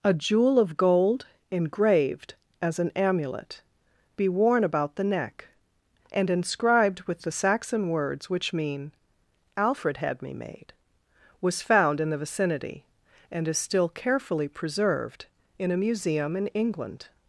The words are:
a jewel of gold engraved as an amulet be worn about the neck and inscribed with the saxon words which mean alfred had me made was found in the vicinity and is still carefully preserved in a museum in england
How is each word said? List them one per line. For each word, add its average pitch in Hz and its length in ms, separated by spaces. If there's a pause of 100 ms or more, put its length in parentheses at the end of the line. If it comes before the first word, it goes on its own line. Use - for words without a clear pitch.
a 196 120
jewel 233 420
of 185 200
gold 185 500 (240)
engraved 165 800 (260)
as 170 200
an 175 160
amulet 180 640 (560)
be 202 100
worn 220 360
about 151 320
the 190 80
neck 185 460 (640)
and 190 160
inscribed 202 760
with 175 180
the 165 100
saxon 202 600
words 143 400
which 180 240
mean 147 380 (680)
alfred 202 400
had 135 240
me 135 100
made - 400 (680)
was 180 180
found 160 400
in 156 80
the 156 80
vicinity 160 720 (440)
and 165 160
is 160 120
still 180 320
carefully 185 580
preserved 147 760 (320)
in 185 120
a 175 60
museum 180 580
in 196 140
england 208 600 (180)